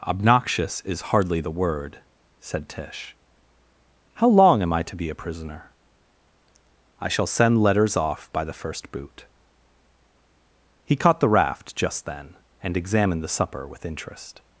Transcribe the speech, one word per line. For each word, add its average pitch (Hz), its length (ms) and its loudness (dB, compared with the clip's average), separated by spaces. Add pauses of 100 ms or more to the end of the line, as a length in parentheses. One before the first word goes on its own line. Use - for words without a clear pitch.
"Obnoxious 98 720 0
is 87 200 -6
hardly 90 400 0
the 80 100 -8
word," 80 520 -4 (360)
said - 280 -8
Tish. - 480 -14 (960)
"How - 140 2
long 190 340 8
am 85 120 0
I 82 100 0
to - 120 -10
be 85 140 -6
a 78 60 -8
prisoner?" 80 580 -12 (1300)
"I 92 80 -6
shall 95 200 0
send 117 340 4
letters 104 340 4
off 78 360 -4
by 80 120 -4
the 78 100 -8
first - 380 -12
boot." - 360 -14 (1600)
He - 120 2
caught 165 240 2
the 127 100 4
raft 90 460 2
just - 300 -4
then 73 320 -12 (240)
and 90 140 -4
examined 92 480 0
the 78 40 -8
supper - 400 -4
with - 180 -16
interest. - 560 -12 (180)